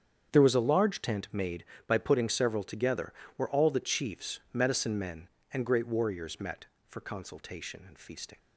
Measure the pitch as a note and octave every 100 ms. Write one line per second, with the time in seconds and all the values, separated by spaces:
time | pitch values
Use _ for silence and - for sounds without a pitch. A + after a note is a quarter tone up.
0 | _ _ _ D3 C3+ B2 A#2+ D#3 G#3 -
1 | - G#2 - G2+ F#2 F2 - - - A2+
2 | - C3 A2+ - B2 G#2+ F#2+ A2 B2+ A#2+
3 | - - - - C3 C#3 D#3 C3 - -
4 | C3 E2+ - - _ A#2+ B2+ C3 B2 G#2
5 | F#2+ E2 E2 _ _ C3 A#2+ A#2+ A#2 A2+
6 | A2+ F2+ D#2+ - F#2+ D#2 - _ _ -
7 | - G2 F#2 D#2+ - F2 - - F#2 -
8 | - E2 - - _